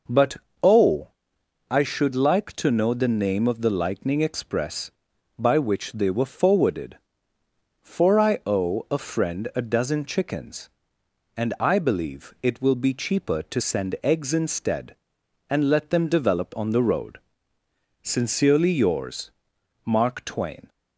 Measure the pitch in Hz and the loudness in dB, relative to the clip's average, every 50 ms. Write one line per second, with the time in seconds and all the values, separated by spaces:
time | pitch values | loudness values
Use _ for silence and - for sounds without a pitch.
0 | _ - 120 135 139 131 - - _ _ _ _ - 185 214 233 170 107 78 71 | _ 2 4 4 4 2 0 -18 _ _ _ _ 4 6 6 8 6 4 2 0
1 | 67 _ _ _ _ _ _ _ _ _ _ _ _ _ 120 143 143 - - - | -6 _ _ _ _ _ _ _ _ _ _ _ _ _ 0 0 0 0 0 0
2 | 143 139 127 131 135 143 170 202 208 - - - - 151 120 110 110 113 123 120 | 0 0 2 2 2 2 2 0 -2 -6 -12 -4 -2 0 2 2 0 0 0 0
3 | 127 120 113 104 101 98 95 101 113 120 120 113 113 113 101 90 85 90 98 - | 0 0 0 0 0 0 0 0 0 0 -2 0 -2 0 0 0 -2 -2 -4 -4
4 | - 135 139 147 156 156 - - - _ - 87 76 76 - - - - _ _ | -4 -2 0 0 -2 -2 -4 -8 -10 _ -4 -4 -4 -4 -8 -12 -12 -14 _ _
5 | _ _ _ _ _ _ _ - 113 120 131 156 143 110 101 - - - - 107 | _ _ _ _ _ _ _ -2 0 2 2 2 2 0 -2 -2 -2 -10 -4 0
6 | 101 95 92 110 135 - - - - 185 202 190 143 98 76 73 67 64 - _ | 0 0 2 0 -2 -4 -2 2 4 4 4 4 4 2 0 -4 -12 -12 -14 _
7 | _ _ _ _ _ _ _ _ _ _ _ _ _ _ _ _ _ - - - | _ _ _ _ _ _ _ _ _ _ _ _ _ _ _ _ _ -18 0 2
8 | 175 185 202 214 214 214 214 - _ 104 104 98 90 87 92 110 - _ 143 139 | 4 4 6 4 4 2 0 -2 _ -2 0 0 0 0 -2 -4 -4 _ -4 -4
9 | - - - 120 98 87 85 92 110 - - 127 123 110 113 113 123 127 151 151 | -4 -4 -2 -2 0 0 -2 -6 -8 -4 -4 -6 -2 0 0 0 0 -2 -4 -6
10 | 143 - - 196 185 - - 78 60 57 - - - _ _ _ _ _ _ _ | -6 -4 -4 -4 -4 -4 -8 -10 -10 -12 -16 -18 -18 _ _ _ _ _ _ _
11 | _ _ _ _ _ _ _ 117 117 117 104 - 113 139 190 202 170 139 107 87 | _ _ _ _ _ _ _ -6 -4 -4 -2 -2 0 0 0 2 2 0 0 0
12 | 82 73 67 69 - - - _ - 127 117 - 131 135 135 123 123 135 131 - | -2 -4 -8 -12 -16 -20 -16 _ -2 -2 -2 0 0 0 0 2 0 -2 -2 -2
13 | - - 190 196 _ - 85 78 78 _ - 127 - - - 107 95 95 - - | -4 -2 -2 -2 _ -2 -4 -4 -4 _ -4 -4 -2 -2 -2 -2 -2 -2 -4 -2
14 | - 131 160 160 147 131 151 165 165 151 - - _ - 82 71 64 62 - _ | 0 0 0 0 -2 -4 -2 -2 -2 -2 -6 -4 _ -4 -4 -4 -6 -14 -20 _
15 | _ _ _ _ _ _ _ _ _ _ 139 147 147 139 147 151 - _ - 170 | _ _ _ _ _ _ _ _ _ _ -2 0 2 2 2 0 0 _ 0 0
16 | 170 156 165 165 131 107 92 87 90 _ - 110 107 110 110 123 123 107 87 71 | 2 2 0 2 2 2 0 0 -4 _ -6 -6 -4 0 0 2 2 2 0 -2
17 | 57 55 - - _ _ _ _ _ _ _ _ _ _ _ _ _ _ _ _ | -4 -10 -16 -20 _ _ _ _ _ _ _ _ _ _ _ _ _ _ _ _
18 | _ - - 127 120 110 - - 143 139 143 151 170 180 180 147 113 90 82 69 | _ -4 -2 -2 -2 -2 0 2 4 4 4 4 4 2 2 2 2 2 0 -2
19 | 65 64 - - - - _ _ _ _ _ _ _ _ _ _ _ 117 113 110 | -6 -8 -12 -14 -16 -16 _ _ _ _ _ _ _ _ _ _ _ 0 2 2
20 | 117 123 - - _ - - - 92 80 - - - _ _ _ _ _ _ | 2 0 -2 -8 _ -10 -8 -6 -8 -8 -8 -14 -20 _ _ _ _ _ _